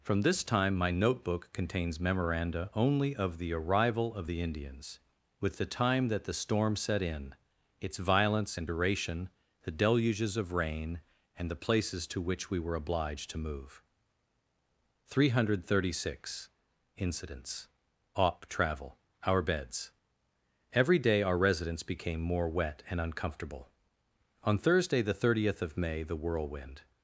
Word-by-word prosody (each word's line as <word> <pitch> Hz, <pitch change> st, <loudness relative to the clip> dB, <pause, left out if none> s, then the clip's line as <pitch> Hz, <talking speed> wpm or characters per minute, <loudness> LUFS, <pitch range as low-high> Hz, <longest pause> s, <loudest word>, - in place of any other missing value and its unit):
From 100 Hz, -1 st, +1 dB
this 180 Hz, -, +4 dB
time 95 Hz, -4 st, +3 dB
my 90 Hz, -1 st, +2 dB
notebook 90 Hz, -2 st, 0 dB
contains 85 Hz, -3 st, -3 dB
memoranda 85 Hz, 0 st, -1 dB
only 140 Hz, +5 st, +3 dB
of 95 Hz, -6 st, -2 dB
the 85 Hz, 0 st, -4 dB
arrival 110 Hz, +7 st, +2 dB
of 95 Hz, -4 st, -7 dB
the 85 Hz, -1 st, -3 dB
Indians, 75 Hz, -3 st, -8 dB, 0.4 s
with -, -, -1 dB
the -, -, -1 dB
time 130 Hz, +1 st, +2 dB
that 105 Hz, -3 st, -1 dB
the 95 Hz, -, -5 dB
storm 105 Hz, +5 st, +1 dB
set 105 Hz, 0 st, 0 dB
in, 70 Hz, -6 st, -5 dB, 0.5 s
its -, -, -5 dB
violence 100 Hz, +1 st, +3 dB
and 85 Hz, -2 st, -5 dB
duration, 90 Hz, +1 st, -1 dB, 0.3 s
the -, -, -6 dB
deluges 115 Hz, +3 st, +2 dB
of 100 Hz, -6 st, -2 dB
rain, 80 Hz, -1 st, -2 dB, 0.4 s
and 85 Hz, -1 st, -4 dB
the 85 Hz, -, -7 dB
places 95 Hz, -6 st, +1 dB
to 95 Hz, -, -3 dB
which 90 Hz, +2 st, -3 dB
we 95 Hz, -, 0 dB
were 85 Hz, 0 st, -3 dB
obliged 75 Hz, -2 st, -3 dB
to -, -, -7 dB
move 75 Hz, -4 st, -9 dB, 1.2 s
three 145 Hz, +2 st, +5 dB
hundred 110 Hz, -7 st, +2 dB
thirty 95 Hz, -2 st, 0 dB
six -, -, -8 dB, 0.5 s
INCIDENTS 70 Hz, -6 st, -5 dB, 0.5 s
OP -, -, +2 dB
TRAVEL. 75 Hz, -6 st, -2 dB, 0.3 s
our 95 Hz, -1 st, +3 dB
beds. 70 Hz, -6 st, -3 dB, 0.8 s
Every 175 Hz, +9 st, +6 dB
day 105 Hz, -6 st, +5 dB
our 90 Hz, -2 st, +2 dB
residence 85 Hz, -3 st, +2 dB
became 85 Hz, -2 st, -5 dB
more 85 Hz, 0 st, 0 dB
wet 80 Hz, -3 st, -2 dB
and 90 Hz, -, -3 dB
uncomfortable. 80 Hz, -1 st, -6 dB, 0.7 s
On 105 Hz, -1 st, +3 dB
Thursday, 170 Hz, -, +4 dB
the 105 Hz, -1 st, +1 dB
thirtieth 110 Hz, -5 st, +2 dB
of 80 Hz, -4 st, -5 dB
May, 80 Hz, -2 st, -2 dB
the 80 Hz, +1 st, -5 dB
whirlwind. 75 Hz, -4 st, -5 dB
90 Hz, 145 wpm, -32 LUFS, 80-105 Hz, 1.2 s, Every